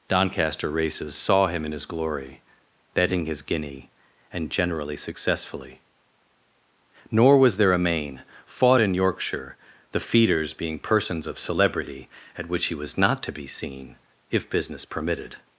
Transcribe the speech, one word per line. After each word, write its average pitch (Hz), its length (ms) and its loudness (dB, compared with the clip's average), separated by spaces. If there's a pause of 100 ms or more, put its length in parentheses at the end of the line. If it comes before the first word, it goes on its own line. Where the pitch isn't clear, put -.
Doncaster 90 600 0
races 78 460 -2
saw 98 320 4
him 82 180 -2
in 76 60 -4
his 76 140 -6
glory, 76 560 -6 (520)
betting 90 320 0
his 76 160 -4
guinea, 73 500 -6 (400)
and 80 200 -4
generally 78 460 -2
successfully; - 840 -4 (1300)
nor 127 280 8
was 123 200 6
there 98 160 6
a 90 40 4
main 80 460 -2 (220)
fought 127 360 4
in 101 140 2
Yorkshire, 90 600 -2 (360)
the - 80 0
feeders 87 540 4
being 80 240 -6
persons 92 480 -2
of 73 120 -8
celebrity, 82 680 -2 (300)
at 85 100 -8
which 85 180 -2
he - 80 -4
was 76 240 -6
not 110 260 2
to - 80 -8
be 71 160 -10
seen, 67 480 -10 (340)
if - 200 -2
business 78 360 -4
permitted. 80 500 -6 (240)